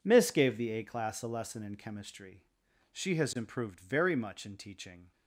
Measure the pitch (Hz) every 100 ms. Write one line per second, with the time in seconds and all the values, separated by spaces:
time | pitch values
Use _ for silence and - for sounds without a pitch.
0 | 185 233 - - 135 110 117 110 107 120
1 | 110 - 117 117 107 117 107 101 113 104
2 | 101 - 95 95 _ _ _ _ _ -
3 | 190 160 135 127 110 - 113 92 92 139
4 | 180 143 107 92 107 95 104 95 98 87
5 | 87 _